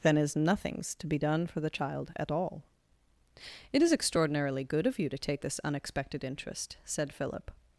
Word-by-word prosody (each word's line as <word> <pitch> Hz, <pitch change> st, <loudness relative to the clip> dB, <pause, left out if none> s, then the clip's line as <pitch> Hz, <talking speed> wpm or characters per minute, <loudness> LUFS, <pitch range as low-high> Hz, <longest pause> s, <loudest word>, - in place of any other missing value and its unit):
"Then 155 Hz, -2 st, +7 dB
is 150 Hz, -1 st, +3 dB
nothings 170 Hz, +7 st, +1 dB
to 175 Hz, -, -9 dB
be 150 Hz, -1 st, +1 dB
done 155 Hz, +3 st, +2 dB
for 165 Hz, -1 st, -4 dB
the 155 Hz, 0 st, -1 dB
child -, -, -4 dB
at -, -, -3 dB
all?" -, -, -1 dB, 1.1 s
"It 280 Hz, -, +6 dB
is 335 Hz, -1 st, +7 dB
extraordinarily 145 Hz, -, +3 dB
good 150 Hz, +4 st, +1 dB
of 255 Hz, -1 st, +2 dB
you 165 Hz, -8 st, +1 dB
to 135 Hz, 0 st, -6 dB
take 145 Hz, 0 st, -2 dB
this 140 Hz, -, -3 dB
unexpected 140 Hz, -1 st, -3 dB
interest," 135 Hz, +1 st, -6 dB
said -, -, -2 dB
Philip. -, -, -6 dB
150 Hz, 185 wpm, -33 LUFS, 140-165 Hz, 1.1 s, Then